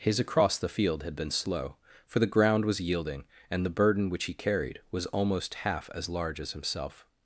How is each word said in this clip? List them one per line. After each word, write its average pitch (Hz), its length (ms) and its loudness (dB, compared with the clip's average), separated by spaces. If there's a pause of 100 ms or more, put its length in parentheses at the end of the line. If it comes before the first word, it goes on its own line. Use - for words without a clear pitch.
His 107 180 2
across - 380 2
the 90 120 -4
field 82 340 0
had 73 120 -6
been 78 140 -4
slow, 76 460 -4 (320)
for - 100 -2
the 110 160 4
ground 107 320 6
was 104 160 0
yielding, 82 440 -2 (260)
and 90 120 0
the 87 140 -2
burden 104 320 4
which 87 140 -4
he 90 100 -4
carried 87 460 -2 (100)
was 90 160 -4
almost 98 560 0
half 85 320 -4
as 82 160 -8
large 85 300 -4
as 76 140 -8
himself. - 520 -8 (200)